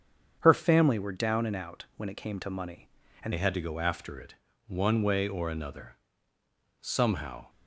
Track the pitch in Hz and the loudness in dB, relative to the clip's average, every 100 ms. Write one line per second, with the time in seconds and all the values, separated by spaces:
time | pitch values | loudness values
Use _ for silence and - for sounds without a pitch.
0 | _ _ _ _ 165 - - 165 160 110 | _ _ _ _ 6 6 4 6 6 2
1 | 101 95 110 113 113 98 85 87 - - | -4 -4 0 0 0 -4 -8 -12 -18 -10
2 | 101 98 107 101 98 95 90 87 - _ | -10 -8 -8 -6 -6 -6 -8 -12 -20 _
3 | _ - - 85 95 90 80 78 85 85 | _ -10 -4 0 0 0 -4 -2 -2 -2
4 | - 69 65 - _ _ - 90 101 113 | -10 -14 -16 -20 _ _ -8 0 2 2
5 | 104 98 101 98 82 80 73 71 - - | 2 0 0 -2 -4 -4 -6 -10 -16 -20
6 | _ _ _ _ _ _ _ _ - - | _ _ _ _ _ _ _ _ -6 0
7 | 120 87 73 60 - _ | 0 0 -6 -12 -16 _